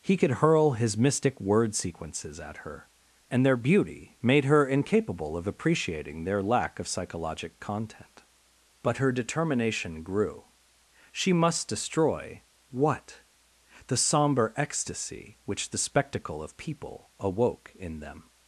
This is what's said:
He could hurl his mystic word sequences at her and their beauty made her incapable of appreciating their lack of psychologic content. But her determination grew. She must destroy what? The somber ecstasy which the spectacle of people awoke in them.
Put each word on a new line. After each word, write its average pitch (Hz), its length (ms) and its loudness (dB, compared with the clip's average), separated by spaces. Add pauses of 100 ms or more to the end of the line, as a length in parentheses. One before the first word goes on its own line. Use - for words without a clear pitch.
He 190 160 2
could 147 240 2
hurl 156 300 6
his 110 260 0
mystic 131 420 2
word 110 360 2
sequences 80 640 -8
at 76 180 -12
her 73 320 -14 (400)
and 131 160 2
their 135 100 6
beauty 117 680 0
made 131 220 4
her 143 240 4
incapable 131 720 0
of 85 100 -4
appreciating 80 800 -4
their 98 180 0
lack 104 360 0
of 90 80 -8
psychologic 82 760 -8
content. - 640 -10 (600)
But 120 140 0
her 131 160 2
determination 117 880 -2
grew. 92 440 -2 (640)
She - 200 0
must 165 360 2
destroy 110 760 -2 (300)
what? 131 500 -2 (640)
The 127 120 0
somber 143 600 4
ecstasy - 880 -6
which - 240 -6
the - 80 -6
spectacle - 640 -2
of 78 160 -12
people - 640 -12
awoke 101 560 -2
in 80 240 -10
them. 73 320 -16 (160)